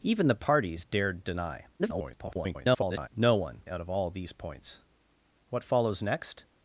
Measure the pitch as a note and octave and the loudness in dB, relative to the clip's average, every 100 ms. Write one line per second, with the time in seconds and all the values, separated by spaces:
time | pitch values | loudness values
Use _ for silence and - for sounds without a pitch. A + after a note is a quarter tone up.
0 | G3 A3 D#3 A2+ - D3 G2 E2 - G#2 | 2 4 4 4 4 2 2 -6 -2 0
1 | G2 F2+ F#2 F2 E2+ C2+ - _ G3 - | 2 -2 -4 -4 -4 -8 -14 _ -4 -2
2 | C#2+ - A#2 F2+ F#2 E2 C2+ B2+ F#2+ F2 | -6 -10 -8 -4 -4 0 2 4 2 -2
3 | - A2+ A#2+ A2 D#2 A1+ - F2 E2+ F#2+ | -6 2 4 4 0 -8 -10 -8 -4 -2
4 | F2+ F#2+ F2+ - E2+ C2+ - - _ _ | -2 -4 -10 -10 -12 -8 -10 -10 _ _
5 | _ _ _ _ _ B2 - B2+ A#2 G2 | _ _ _ _ _ -6 2 2 2 0
6 | G#2 C#3+ - - - _ | -2 -2 -6 -10 -16 _